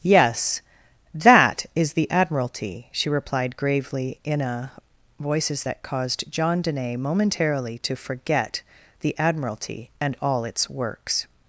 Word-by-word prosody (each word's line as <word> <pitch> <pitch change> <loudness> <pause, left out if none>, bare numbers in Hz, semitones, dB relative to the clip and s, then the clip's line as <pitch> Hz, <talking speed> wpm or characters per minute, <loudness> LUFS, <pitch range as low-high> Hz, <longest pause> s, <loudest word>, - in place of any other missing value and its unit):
"Yes, 180 - +5 0.5
that 230 +10 +8
is 160 -2 +1
the 160 -3 0
Admiralty," 125 - -1
she - - 0
replied 135 -3 -2
gravely 135 -2 -2
in 150 -1 -1
a 125 0 -5 0.5
voices 150 -1 0
that - - -6
caused 130 -2 -3
John 170 +2 0
Dene 130 -7 -3
momentarily 150 - 0
to 130 - -2
forget 130 0 -3 0.4
the 150 - -1
Admiralty 130 -8 -3
and 140 -3 -2
all 130 -4 0
its 115 - 0
works. - - -2
140 Hz, 125 wpm, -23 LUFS, 125-160 Hz, 0.5 s, that